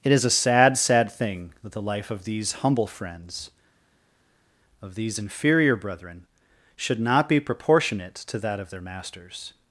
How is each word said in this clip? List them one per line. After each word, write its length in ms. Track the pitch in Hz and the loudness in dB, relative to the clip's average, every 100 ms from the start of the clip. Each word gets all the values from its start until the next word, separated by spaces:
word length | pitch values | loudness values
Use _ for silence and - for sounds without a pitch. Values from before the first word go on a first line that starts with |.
It 80 | 135 | 4
is 140 | 139 | 4
a 60 | 123 | 4
sad 480 | - 127 120 131 127 | 2 4 8 8 6
sad 320 | - 120 110 | 4 4 4
thing 420 | - 113 90 87 - | -2 -6 -6 -12 -14
that 100 | 101 | -14
the 80 | 110 | -8
life 280 | 104 104 104 | -6 -6 -6
of 140 | 107 | -10
these 300 | 98 110 104 | -6 -6 -6
humble 340 | - 135 127 107 | -2 0 2 -2
friends, 640 | - 92 85 85 - - _ _ _ _ _ _ _ _ _ _ _ _ _ | -6 -12 -12 -14 -14 -16 _ _ _ _ _ _ _ _ _ _ _ _ _
of 120 | 98 | -14
these 240 | 92 110 107 | -6 -6 -6
inferior 560 | 104 - 147 160 147 | -10 -2 2 4 4
brethren, 520 | 113 101 87 87 87 _ _ _ _ _ - | 2 -2 -10 -14 -18 _ _ _ _ _ -12
should 240 | - 113 | -4 -2
not 300 | 117 131 151 | 2 2 4
be 100 | 147 | 0
proportionate 760 | 143 120 - 160 - 104 90 - | 0 -4 4 4 2 -6 -10 -14
to 220 | - 110 | -10 -8
that 200 | 107 101 | -6 -6
of 100 | 95 | -8
their 120 | 92 | -12
masters. 720 | 90 92 - 92 90 - - _ _ | -12 -12 -14 -18 -18 -18 -18 _ _